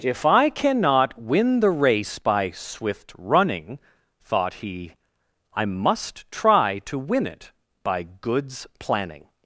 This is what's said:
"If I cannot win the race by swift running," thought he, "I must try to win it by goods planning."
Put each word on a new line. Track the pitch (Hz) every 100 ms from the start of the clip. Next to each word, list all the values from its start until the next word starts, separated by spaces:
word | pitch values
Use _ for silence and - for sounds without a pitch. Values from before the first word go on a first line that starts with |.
"If | 127 123
I | 151 208 294
cannot | - 277 254 165 135 131 -
win | 110 160 240 247
the | 208
race | 160 139 107 104 -
by | 120 104 95
swift | - - - 110 101 - -
running," | 92 160 196 92 80 139 _ _ _ _
thought | _ 104 92
he, | - 104 90 87 _ _ _ _ _ _
"I | -
must | 202 190 196 220 - - -
try | - 220 202 107 98
to | - 139
win | 139 254 131
it | 80 - _ _ _
by | - 92
goods | 85 95 113 123 139 127 - _
planning." | - 107 92 73 - _